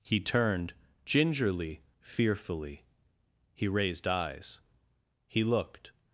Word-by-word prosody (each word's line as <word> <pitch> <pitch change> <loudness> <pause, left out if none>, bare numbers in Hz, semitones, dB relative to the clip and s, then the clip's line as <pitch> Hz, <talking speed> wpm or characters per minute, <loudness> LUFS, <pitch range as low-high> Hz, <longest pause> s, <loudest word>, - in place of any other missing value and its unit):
He 110 - +2
turned, 100 -4 +1 0.3
gingerly, 105 - +2 0.2
fearfully. 90 -10 -2 0.7
He 105 - -2
raised 95 -4 0
eyes. 90 -2 -2 0.7
He 110 0 +2
looked. 120 +1 -1
100 Hz, 90 wpm, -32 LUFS, 90-110 Hz, 0.7 s, He